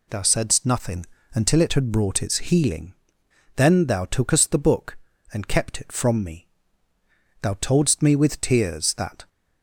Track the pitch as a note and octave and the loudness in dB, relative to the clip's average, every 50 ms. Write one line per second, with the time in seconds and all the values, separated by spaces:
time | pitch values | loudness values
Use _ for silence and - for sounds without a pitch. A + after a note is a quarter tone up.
0 | _ _ - G2+ F#2+ - - A2+ A2+ G#2 - - - B2 B2+ - - - F#2 F2+ | _ _ -10 -4 0 0 0 0 0 0 -2 0 2 0 -2 0 -2 -6 -8 -8
1 | E2+ - - _ _ _ - A#2 G#2+ - D3+ D#3 E3+ D3+ - D3 C3+ A#2 G#2+ A2 | -10 -12 -20 _ _ _ -2 -2 2 2 4 4 2 4 2 0 0 2 0 0
2 | G#2 F#2+ - - - F#2+ - - - - F3 F3 D3+ A2+ D#2+ D#2+ E2 F2+ - _ | 0 0 -2 -4 -4 -4 -6 -6 -2 2 2 2 2 0 -2 -6 -10 -16 -18 _
3 | _ _ _ _ _ _ _ _ _ _ _ - B2+ D#3 F3+ F3+ F3 C3 A2 F#2 | _ _ _ _ _ _ _ _ _ _ _ 2 4 4 6 4 2 2 0 -2
4 | F#2 - - - A#2+ - - D3+ - - - D3+ C#3+ E3 A#2+ - _ - - - | -2 -4 -2 -2 0 0 2 0 2 0 0 0 2 2 0 0 _ -16 -18 -18
5 | - _ _ _ _ - - G#2 F#2+ - - E3 - - - - - - - - | -20 _ _ _ _ -10 -10 -10 -4 0 0 0 0 -2 -12 -14 -14 -12 -8 -2
6 | - B2 A#2 A2 G2 E2+ D#2+ E2 _ _ _ _ _ _ _ _ _ _ _ _ | 0 0 0 0 -4 -6 -10 -14 _ _ _ _ _ _ _ _ _ _ _ _
7 | _ _ _ _ _ _ _ _ - G#2+ G2+ - - - C3 C#3+ D3+ - - _ | _ _ _ _ _ _ _ _ -6 -6 -4 -4 -2 0 2 2 2 2 0 _
8 | D#3 D3 D3 C#3 D3+ D3 - - - - B2+ A#2+ G#2+ F2 D#2+ D#2 - - - - | 2 2 4 4 2 0 0 -4 -2 0 2 2 2 0 -4 -4 -4 -4 -4 -4
9 | G2+ - - - - _ _ _ _ _ _ _ | -8 -8 -10 -16 -20 _ _ _ _ _ _ _